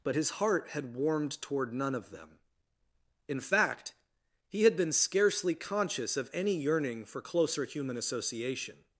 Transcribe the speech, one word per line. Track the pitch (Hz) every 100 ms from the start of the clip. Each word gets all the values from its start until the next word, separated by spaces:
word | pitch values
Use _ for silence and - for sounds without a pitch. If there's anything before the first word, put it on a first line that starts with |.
But | -
his | 135 160
heart | - 214 175 -
had | 147 131
warmed | 123 147 156 147 -
toward | - 139 127
none | 123 135
of | 127 98
them; | 82 78 78 _ _ _ _ _ _ _ _ -
in | 135
fact, | - 196 196 - - _ _ _ _ _ _
he | 202
had | 220 180
been | 165
scarcely | 147 - 190 202 - 180
conscious | 165 - 202 190 - 113
of | 143 123
any | 170 202
yearning | 180 139 160 139 113
for | 107 135
closer | - 170 156 151
human | 131 151 135 120
association. | - 123 - 113 123 127 - - _